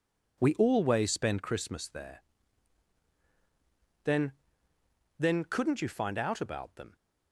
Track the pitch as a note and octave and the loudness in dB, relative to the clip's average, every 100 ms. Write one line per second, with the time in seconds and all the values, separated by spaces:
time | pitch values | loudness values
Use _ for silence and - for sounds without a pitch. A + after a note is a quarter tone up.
0 | _ _ _ _ C3 D#3 A3+ B3+ D3 A2+ | _ _ _ _ 2 4 4 4 4 4
1 | G#2+ - A2+ G2+ - A2+ - F2 - D#2 | 2 0 0 0 -2 -6 -4 -10 -10 -12
2 | C2+ C#2 _ _ _ _ _ _ _ _ | -14 -18 _ _ _ _ _ _ _ _
3 | _ _ _ _ _ _ _ _ _ _ | _ _ _ _ _ _ _ _ _ _
4 | - D3 C#3+ - _ _ _ _ _ _ | 0 2 0 -6 _ _ _ _ _ _
5 | _ - E3 E3+ D#3+ - C#4+ C#4 D#3 - | _ -2 0 0 -2 -2 -2 -2 -4 -4
6 | G#2 G2+ C#3 A3+ G#2 D2 C2 - B1 _ | -4 -2 -4 -4 -6 -8 -10 -16 -18 _
7 | _ _ _ | _ _ _